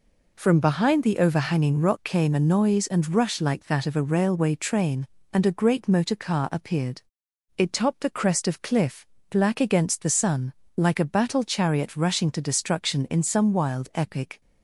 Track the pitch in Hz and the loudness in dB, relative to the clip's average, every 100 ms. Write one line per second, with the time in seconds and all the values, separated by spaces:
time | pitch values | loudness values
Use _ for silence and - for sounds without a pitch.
0 | _ _ _ - 196 165 151 147 247 302 | _ _ _ -4 2 4 4 2 2 2
1 | 240 202 175 156 143 165 147 143 170 - | 0 2 2 2 0 0 2 2 0 -2
2 | - 180 156 147 151 190 208 202 196 185 | -2 0 2 2 2 2 2 0 0 -2
3 | 156 190 240 - 151 139 - 147 151 151 | 0 0 -2 -2 -4 -4 -2 -2 -2 -2
4 | 143 160 185 180 156 151 - 220 170 131 | 0 0 0 0 0 -2 -2 -2 0 -2
5 | 139 - _ 196 190 180 220 254 - 185 | -6 -14 _ 0 0 2 0 0 2 2
6 | 170 214 - 160 139 165 - 160 127 131 | 2 -4 -2 -2 -2 -6 -4 -4 -4 -8
7 | _ _ _ _ _ - 185 - 240 - | _ _ _ _ _ -4 -2 0 -2 -2
8 | 277 - 196 170 - - - 247 147 - | -6 0 0 0 -2 -6 -2 0 0 -4
9 | _ - _ 196 202 226 254 180 165 - | _ -20 _ 0 0 0 2 2 2 -2
10 | - - 208 139 131 - - - 170 165 | -2 0 0 0 -4 -10 -10 0 0 2
11 | 151 196 240 269 233 - 175 147 139 151 | 0 0 0 -2 -2 -2 0 0 -2 -2
12 | 170 175 160 160 143 131 - 165 - 143 | -2 0 -2 -2 -4 -4 -2 -4 -2 -4
13 | 131 165 160 214 214 190 143 127 131 - | -2 -2 0 0 2 0 -2 -4 -6 -6
14 | 156 139 131 - _ _ | -4 -6 -8 -12 _ _